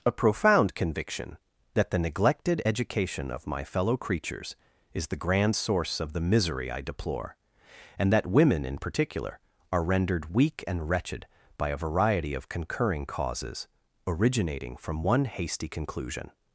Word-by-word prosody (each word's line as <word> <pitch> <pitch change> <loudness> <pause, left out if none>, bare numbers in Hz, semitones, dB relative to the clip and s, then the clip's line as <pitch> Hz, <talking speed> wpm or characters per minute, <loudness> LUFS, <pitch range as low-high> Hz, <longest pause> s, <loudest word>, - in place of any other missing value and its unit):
a 120 - +4
profound 115 - +5
conviction, 80 -5 -4 0.4
that - - +3
the 90 - +2
neglected 120 - +2
education 105 - -1
of 65 - -9
my - - -4
fellow - - +1
creatures - - -4 0.4
is - - -3
the - - -5
grand 100 +4 +3
source - - 0
of 75 -2 -5
the 85 - -3
misery 85 - +2
I 65 +3 -5
deplore; 65 - -6 0.6
and 100 +1 +3
that 110 -4 +5
women 120 - +6
in 65 +2 -5
particular, - - -3 0.3
are 90 -2 +3
rendered 90 -2 0
weak 145 +5 +3
and 85 -5 -3
wretched 90 +1 -2 0.3
by 75 - -1
a 70 +2 -4
variety 80 -2 +2
of 65 - -7
concurring 85 - -2
causes, - - -5 0.4
originating 85 - 0
from 80 0 -6
one 120 +11 +4
hasty 95 - -4
conclusion. - - -7
90 Hz, 150 wpm, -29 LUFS, 75-110 Hz, 0.6 s, women